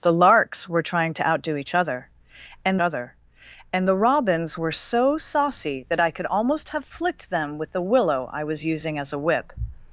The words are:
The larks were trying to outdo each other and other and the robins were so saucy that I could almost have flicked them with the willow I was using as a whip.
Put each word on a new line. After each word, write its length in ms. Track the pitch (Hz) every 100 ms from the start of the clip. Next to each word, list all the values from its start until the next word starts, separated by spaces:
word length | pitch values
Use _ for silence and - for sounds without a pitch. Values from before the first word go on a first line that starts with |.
The 100 | 175
larks 560 | 170 180 220 - - 185
were 140 | 170
trying 320 | 160 175 165
to 120 | 156 156
outdo 280 | 160 160 147
each 180 | 135
other 340 | 175 165 127 - _ _ - - -
and 140 | 190 190
other 340 | 175 143 123 _ _ _ - - -
and 140 | 185 185
the 80 |
robins 640 | 190 226 294 220 165 160 -
were 120 | 165
so 460 | 151 - 240 262 302
saucy 680 | - 294 285 - 156 135 123
that 120 | 175
I 100 | 170
could 160 | - 175
almost 420 | 196 240 302 -
have 160 | 302
flicked 460 | - - 349 - -
them 260 | 170 147 151
with 140 | 156
the 100 | 185
willow 480 | 180 254 180 135 123
I 120 | 147
was 220 | 151 151
using 340 | 156 160 151 151
as 140 | 139
a 60 | 147
whip. 340 | 156 139 - - - - -